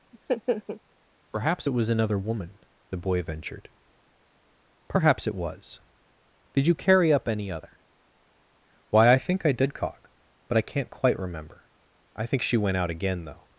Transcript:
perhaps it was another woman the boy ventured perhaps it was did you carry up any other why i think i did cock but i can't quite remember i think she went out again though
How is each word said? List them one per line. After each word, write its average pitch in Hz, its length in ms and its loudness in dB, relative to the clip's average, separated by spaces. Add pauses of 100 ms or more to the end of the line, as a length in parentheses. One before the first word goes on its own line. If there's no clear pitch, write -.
(1300)
perhaps 139 360 -2
it 139 40 2
was 120 200 0
another 110 280 2
woman 98 400 -6 (320)
the 92 80 -6
boy 90 240 -2
ventured - 480 -10 (1160)
perhaps 151 400 2
it 95 60 -4
was 85 460 -8 (720)
did 139 120 2
you 170 80 4
carry 180 380 4
up 139 160 2
any 104 220 -4
other - 300 -10 (1080)
why 113 220 8
i 131 60 6
think 180 280 -2
i 143 60 4
did 135 220 0
cock - 360 -8 (400)
but 110 80 2
i 110 40 4
can't - 280 -6
quite - 280 0
remember 85 520 -10 (460)
i 113 100 -4
think 127 160 -2
she - 160 0
went 98 180 2
out 90 140 0
again 87 340 -4
though 73 220 -16 (120)